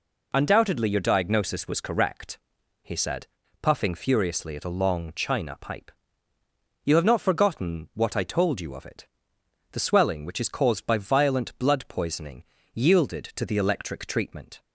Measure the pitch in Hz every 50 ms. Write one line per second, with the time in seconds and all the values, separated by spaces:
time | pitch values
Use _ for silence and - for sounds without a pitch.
0 | _ _ _ _ _ _ - 135 147 143 196 220 226 208 170 123 113 107 101 101
1 | 90 117 107 95 90 87 107 110 98 - - 87 - - - - - - 85 92
2 | 107 65 - _ - - - _ _ _ _ _ _ _ _ _ _ - 87 -
3 | - - 69 65 - _ _ _ _ _ _ _ - 156 147 - - 95 87 -
4 | - 131 131 110 98 87 80 - - 82 76 76 - 90 87 92 95 95 90 85
5 | 82 80 - - - - 135 113 85 71 69 - - - 90 - _ - _ _
6 | _ _ _ _ _ _ _ _ _ _ _ _ _ _ _ _ _ 143 147 165
7 | 165 202 240 208 - 196 175 - 202 196 - - 95 85 82 82 80 _ _ 107
8 | 113 107 - 110 92 - - 170 185 175 139 92 87 73 65 69 - - - -
9 | - _ _ _ _ _ _ _ _ _ _ _ _ _ - - - - 202 202
10 | 170 110 85 76 76 85 - - 120 - - - 143 123 110 - _ - 113 107
11 | 95 - 135 139 147 143 131 131 117 - - _ 123 135 147 139 - _ - -
12 | 87 82 - - 78 73 65 64 - _ _ _ _ _ _ 113 123 160 190 185
13 | 147 - 90 76 - - - - 117 92 104 104 95 98 101 - - - 101 -
14 | - - - 120 107 - - 78 67 _ - - _ _